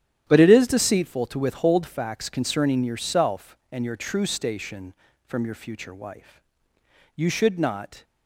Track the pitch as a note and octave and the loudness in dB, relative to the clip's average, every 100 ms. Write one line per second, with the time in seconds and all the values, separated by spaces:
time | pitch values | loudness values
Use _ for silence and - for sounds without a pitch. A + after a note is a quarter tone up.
0 | _ _ _ D3+ E3+ A#3 B3 B3 - F#3+ | _ _ _ 8 10 8 6 0 2 0
1 | E3+ B2+ A#2+ C#3+ C3+ - E3 F3 E3+ - | -2 -6 -6 -4 -4 0 0 0 -2 -8
2 | A2+ A2 - - A#2+ - C#3+ C3 B2 A#2 | -8 -10 -10 -6 -4 -2 0 0 -4 -6
3 | - F3+ C#3+ G2 - _ _ B2+ A#2+ A2+ | -2 0 0 -4 -14 _ _ -8 -8 -8
4 | - G3+ G3+ - B2 G#2 - G2+ F#2 _ | -6 -4 -4 -4 -6 -8 -12 -14 -16 _
5 | _ _ _ B2 A2+ G#2+ - A2 - F#2 | _ _ _ -6 -6 -10 -14 -14 -16 -14
6 | G#2 F#2 - _ _ _ _ _ _ _ | -16 -16 -20 _ _ _ _ _ _ _
7 | _ - E3+ - A3 F3+ C#3+ G2+ - - | _ -6 -4 0 0 0 -4 -4 -14 -20
8 | _ _ | _ _